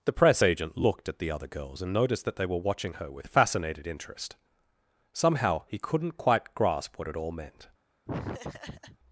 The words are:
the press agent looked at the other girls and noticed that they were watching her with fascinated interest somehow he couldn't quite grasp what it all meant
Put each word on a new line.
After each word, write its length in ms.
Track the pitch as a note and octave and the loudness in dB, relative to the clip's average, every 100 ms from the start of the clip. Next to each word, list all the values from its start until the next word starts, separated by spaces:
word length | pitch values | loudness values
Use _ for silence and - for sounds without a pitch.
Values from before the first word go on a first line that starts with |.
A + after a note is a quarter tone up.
the 80 | - | -2
press 280 | - E3 B2+ | 6 6 8
agent 380 | G2 E2 D#2 - | 4 4 -2 2
looked 320 | A#2+ - - | 2 2 -8
at 80 | - | -4
the 120 | E2 | -4
other 180 | D2+ C#2+ | -4 -6
girls 340 | D#2 C2+ C#2+ | -10 -10 -8
and 100 | F2+ | -2
noticed 320 | G2+ B2+ A2+ | 0 2 0
that 140 | - - | -4 -4
they 100 | F#2 | -2
were 100 | F2 | 0
watching 380 | F#2+ G2+ F#2 | -2 -2 -6
her 160 | - D2+ | -8 -12
with 160 | C#2 - | -12 2
fascinated 640 | C#3+ A#2 G2+ D#2+ D2 E2+ | 4 4 2 -4 -6 -8
interest 480 | D#2 - - - - _ _ _ _ _ _ _ | -10 -12 -12 -14 -14 _ _ _ _ _ _ _
somehow 500 | - E3 D3+ A2 D#2+ - | 0 2 4 2 0 -4
he 120 | G#2 | -10
couldn't 400 | - D#3+ E3 - | -2 -2 -2 0
quite 360 | - A2+ - | 2 2 0
grasp 460 | - G2+ D2 - - | 2 2 2 -6 -10
what 80 | D#2 | -8
it 80 | D#2+ | -4
all 160 | D#2+ | -6
meant 360 | E2 C#2+ _ - _ _ _ - - - - - - - - - - _ | -6 -12 _ -20 _ _ _ -8 -8 -6 -8 -12 -12 -14 -14 -20 -20 _